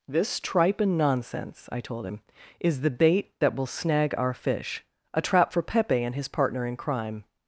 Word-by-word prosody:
"This 165 - 0
tripe 185 +3 +2
and 195 -5 +2
nonsense," 135 -6 -1
I 125 - -4
told 115 -1 -7
him, 105 +1 -8 0.4
"is 155 -6 0
the 155 - +3
bait 165 +10 +3
that 145 -2 +3
will 135 -1 -2
snag 150 +2 0
our 125 0 0
fish. - - -4 0.3
A 160 - +1
trap 180 0 +4
for 170 - +1
Pepe 215 - +1
and 120 +1 -4
his 140 -1 -4
partner 130 -4 0
in 120 0 -4
crime." 110 -6 -4
140 Hz, 195 wpm, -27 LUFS, 125-170 Hz, 0.4 s, trap